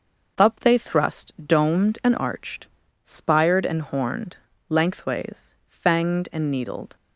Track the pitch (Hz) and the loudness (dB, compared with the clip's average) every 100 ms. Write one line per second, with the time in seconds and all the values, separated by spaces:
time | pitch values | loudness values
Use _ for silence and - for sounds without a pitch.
0 | _ _ _ - 214 _ - 240 - 151 | _ _ _ 2 2 _ 2 2 2 0
1 | 151 - - - 151 156 151 175 208 214 | 0 -6 -20 -18 0 2 4 2 0 0
2 | 247 - 127 - - - - _ _ _ | 0 0 -2 -6 -12 -18 -20 _ _ _
3 | _ - - 156 165 185 190 160 147 139 | _ -8 0 2 4 2 0 -6 -4 -4
4 | 123 58 - - _ _ _ 160 170 - | -4 -4 -10 -14 _ _ _ 0 0 -4
5 | - 113 - - _ _ _ _ 180 165 | -6 -6 -8 -16 _ _ _ _ 0 2
6 | 170 175 180 160 151 135 104 - - - | 0 -4 -4 -6 -4 -4 -6 -10 -12 -20
7 | _ | _